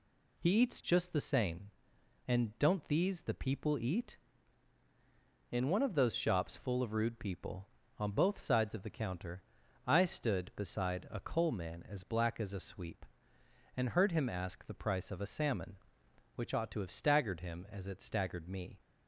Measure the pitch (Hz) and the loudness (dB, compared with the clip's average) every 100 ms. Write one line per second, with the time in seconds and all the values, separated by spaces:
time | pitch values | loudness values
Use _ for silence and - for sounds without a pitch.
0 | _ _ _ _ 175 208 247 - - 262 | _ _ _ _ 2 4 4 0 2 2
1 | - 151 - 131 95 82 101 _ _ _ | 4 -2 2 2 2 -2 -10 _ _ _
2 | _ _ - 123 113 - 147 185 - 151 | _ _ 0 2 2 2 2 2 0 2
3 | 185 180 - 104 135 139 151 147 120 202 | 2 -2 -6 -2 -2 0 0 0 0 -2
4 | - - _ _ _ _ _ _ _ _ | -4 -16 _ _ _ _ _ _ _ _
5 | _ _ _ _ _ 120 131 196 262 156 | _ _ _ _ _ 0 2 2 2 4
6 | 123 - - 92 - - - 123 113 107 | 2 2 2 2 2 -6 -2 0 0 2
7 | 113 117 101 90 92 90 98 _ _ - | 0 0 -6 -4 -6 -6 -10 _ _ -4
8 | 104 104 185 202 - 117 110 104 104 - | -2 2 2 2 2 2 2 -2 -8 -4
9 | 104 90 87 90 _ _ - - - 151 | -4 -2 -6 -8 _ _ -20 -12 2 2
10 | 185 - 120 95 90 - 101 - 92 90 | 2 0 0 0 -2 -6 -4 -2 0 -2
11 | - 98 - - 170 104 82 85 85 98 | -4 -8 -2 0 2 0 -4 -6 -8 -10
12 | - 113 117 - 101 95 - - 87 - | -2 0 0 0 -4 -4 -6 -6 -8 -8
13 | - _ _ _ _ - - - 127 127 | -18 _ _ _ _ -20 -10 -4 0 2
14 | 202 165 127 90 92 - - 104 110 95 | 4 2 0 0 -2 -6 -12 -4 0 0
15 | - 92 101 - 151 107 95 95 - _ | -2 -6 -4 0 0 0 -4 -12 -20 _
16 | _ - _ - 117 123 113 107 92 - | _ -20 _ -6 -2 -2 0 -2 -4 0
17 | 147 147 117 82 87 85 - 98 95 95 | 4 4 2 -4 -4 -6 -8 -8 -6 -6
18 | - 107 95 87 82 95 87 87 _ _ | -2 -2 0 -4 -4 -6 -6 -12 _ _